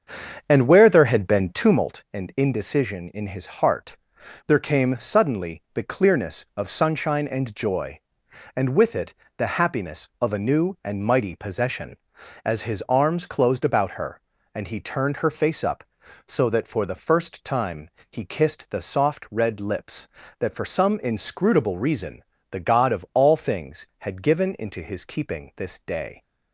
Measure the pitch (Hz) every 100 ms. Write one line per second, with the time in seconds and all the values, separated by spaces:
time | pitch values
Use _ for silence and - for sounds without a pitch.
0 | _ - - - - 143 123 180 220 170
1 | 131 117 92 104 92 - - 147 76 -
2 | _ 101 90 - 139 107 - 147 110 95
3 | 87 104 101 92 - - 147 80 - -
4 | _ _ - - - 147 - 143 127 127
5 | - 208 156 107 85 82 _ - 113 -
6 | 196 165 82 - - - 101 - 160 160
7 | 160 147 147 131 127 104 110 92 69 76
8 | _ _ _ - - - 131 143 226 101
9 | 85 _ _ - 110 - 170 131 85 -
10 | - _ 120 101 107 151 180 190 104 104
11 | 104 131 101 82 104 - 127 - 64 -
12 | _ _ - - 110 113 117 104 - 131
13 | 147 170 - - 123 131 143 120 95 -
14 | 73 - _ _ _ - 101 110 - 139
15 | 139 139 160 - 156 160 92 73 - _
16 | - - - - 123 110 - 117 95 92
17 | - 165 170 - - 135 98 78 80 _
18 | _ - 98 - 156 - - 98 - 143
19 | 143 - - 107 117 104 101 101 - -
20 | - - - _ 113 - 95 - 196 208
21 | 123 110 - - 196 180 104 90 131 139
22 | 82 62 _ _ _ 95 85 117 131 101
23 | - 127 139 156 - 98 69 - - _
24 | 104 95 139 160 190 - 107 95 80 92
25 | - - 143 78 69 - 95 - - 82
26 | 62 57 _ _ _